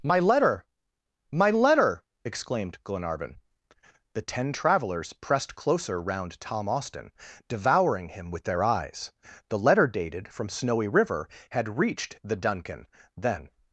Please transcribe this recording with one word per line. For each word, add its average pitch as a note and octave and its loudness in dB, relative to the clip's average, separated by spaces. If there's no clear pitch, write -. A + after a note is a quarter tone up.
"My F3 2
letter! F3+ 4
my G3 4
letter!" A3+ 4
exclaimed A2 -4
Glenarvan. E2 -6
The A2 -4
ten C3 -4
travelers B2+ 0
pressed - -2
closer C#3 -2
round F#2 -6
Tom G#2+ -6
Austin, G2+ -6
devouring A#2 2
him E2+ -10
with E2+ -8
their F#2 0
eyes. G#2 -2
The G#2+ -2
letter D#3 6
dated G2 -6
from - -8
Snowy A#2 -2
River G2+ 0
had A2 -4
reached - -4
the G#2 -2
DUNCAN, F#2 -4
then. F#2 -4